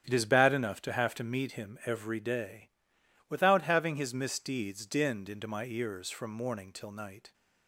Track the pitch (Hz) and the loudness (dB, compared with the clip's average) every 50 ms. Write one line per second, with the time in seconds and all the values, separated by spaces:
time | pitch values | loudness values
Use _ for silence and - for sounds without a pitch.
0 | _ - 123 123 110 104 131 127 131 135 139 139 120 104 95 - - 131 113 127 | _ 2 2 2 4 6 8 8 8 8 6 4 0 -2 -4 -4 -6 -4 0 0
1 | 120 113 - - 123 113 123 131 135 117 - 123 107 98 113 - - 123 117 107 | 0 0 0 -4 -6 -4 -2 -2 -4 -4 -6 -10 -10 -10 -12 -8 -4 -4 -4 -4
2 | 104 110 113 110 107 117 123 120 110 95 107 107 - _ _ _ _ _ _ _ | -4 -4 -6 -4 -2 -2 -2 -2 -2 -6 -12 -18 -20 _ _ _ _ _ _ _
3 | _ _ _ _ _ _ 151 - 185 190 196 190 147 160 170 165 156 165 151 143 | _ _ _ _ _ _ 0 4 6 6 6 6 6 4 4 4 4 2 -2 -2
4 | 143 123 120 131 135 123 - - _ - 135 127 104 98 98 101 107 - - 143 | -2 -2 -2 -2 -2 -2 -4 -6 _ -4 -2 -2 -2 -4 -6 -10 -10 -2 0 2
5 | 151 143 120 101 98 95 104 104 107 110 107 104 113 127 110 117 120 110 98 90 | 2 2 0 -4 -6 -10 -10 -8 -8 -6 -6 -6 -6 -4 -4 -4 -4 -4 -6 -8
6 | 90 - - - 127 110 107 113 120 127 117 104 95 95 _ - - 107 101 107 | -10 -10 -10 -8 -8 -8 -6 -4 -4 -4 -4 -6 -8 -14 _ -14 -14 -12 -10 -10
7 | 107 98 95 107 - - _ _ _ _ _ _ _ | -12 -12 -12 -16 -20 -20 _ _ _ _ _ _ _